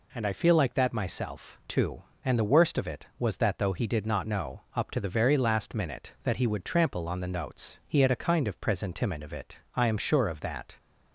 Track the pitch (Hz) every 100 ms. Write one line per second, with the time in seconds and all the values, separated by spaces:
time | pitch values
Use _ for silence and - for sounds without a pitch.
0 | _ 123 104 98 165 165 135 - 127 113
1 | 92 - 90 71 - - - - 90 67
2 | - _ 131 120 104 143 170 - 90 73
3 | - _ 120 - 110 - 101 92 113 113
4 | 107 104 98 104 71 65 _ - - 123
5 | 98 110 123 143 117 110 - 110 85 60
6 | - - - 107 120 104 - 170 160 92
7 | 82 90 90 90 76 - - - _ 143
8 | 131 127 - 170 110 - - 98 98 -
9 | 110 78 76 73 - - _ - 120 107
10 | - 147 101 76 85 71 - - _ _
11 | _